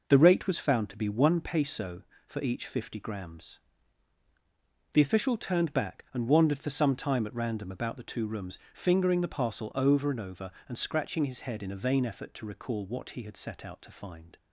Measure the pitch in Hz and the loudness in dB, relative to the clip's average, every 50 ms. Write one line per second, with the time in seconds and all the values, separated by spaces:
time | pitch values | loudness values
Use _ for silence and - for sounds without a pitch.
0 | _ _ 143 135 147 175 185 202 - - 180 - - - 131 117 107 98 - 107 | _ _ 6 10 10 8 8 8 2 -2 -4 0 0 2 2 2 0 -4 -4 -4
1 | 110 104 101 113 135 156 175 170 165 - - 160 143 - - - 101 90 87 90 | -4 -2 2 4 4 4 4 2 -2 -2 -2 -2 0 -2 -4 -6 -6 -6 -6 -10
2 | - _ _ _ _ _ - - - 123 123 120 - - - 123 - - - 107 | -14 _ _ _ _ _ -6 -4 -2 -2 -2 -4 -6 -6 -6 -6 -6 -4 -12 -8
3 | - 113 104 98 92 82 82 85 - - - _ _ _ _ _ _ _ _ _ | -6 -6 -6 -6 -8 -10 -12 -14 -16 -18 -20 _ _ _ _ _ _ _ _ _
4 | _ _ _ _ _ _ _ _ _ _ _ _ _ _ _ _ _ _ - 156 | _ _ _ _ _ _ _ _ _ _ _ _ _ _ _ _ _ _ 4 4
5 | 143 143 - 214 - 262 240 - - - 185 175 170 151 - 139 107 92 - - | 4 4 2 2 2 0 -2 -2 -2 -2 0 0 0 2 0 -2 -2 -2 -8 -14
6 | - _ - 123 117 117 143 160 160 151 147 139 - 151 - - 151 139 131 - | -20 _ -4 -4 2 4 6 6 6 4 2 -2 -4 -8 0 2 2 2 2 0
7 | - 147 135 127 110 107 117 120 117 117 113 104 101 92 95 - 120 113 117 131 | 0 0 0 0 0 -2 -4 -4 -4 -2 -4 -4 -6 -8 -6 -4 -6 -6 -6 -8
8 | 117 - - 123 110 104 110 104 95 92 90 - - - _ - - 180 180 190 | -12 -8 -4 -4 -4 -2 -4 -6 -6 -8 -10 -12 -18 -20 _ -2 2 4 4 4
9 | 180 180 180 180 175 170 - - 127 117 - - 110 107 - 131 131 139 143 143 | 4 2 2 2 0 -2 -2 -2 -2 -2 -2 -4 -8 -6 -2 2 4 4 4 4
10 | 139 143 135 120 101 92 92 - 95 92 - - - - 120 - - - - 156 | 2 -2 -2 -4 -6 -8 -8 -10 -10 -12 -12 -16 -12 -10 -6 -6 -4 -2 -2 -4
11 | 135 - - 165 147 135 127 - - 131 113 104 101 95 98 95 104 127 135 135 | -2 -2 -2 -2 -2 0 -2 -6 -6 -6 -6 -4 -4 -6 -6 -2 0 2 2 2
12 | 127 113 - - 107 - _ - 113 104 101 _ - - 117 104 101 95 113 127 | 2 0 -4 -8 -12 -10 _ -8 -8 -8 -8 _ -6 -4 -4 -4 -4 -4 -6 -8
13 | - - - 120 104 104 - - - - 117 - - 95 90 _ - - - - | -8 -8 -10 -10 -10 -8 -10 -8 -10 -10 -10 -10 -12 -12 -12 _ -16 -20 -16 -14
14 | - 92 85 82 80 85 - _ _ _ | -12 -12 -12 -14 -16 -20 -20 _ _ _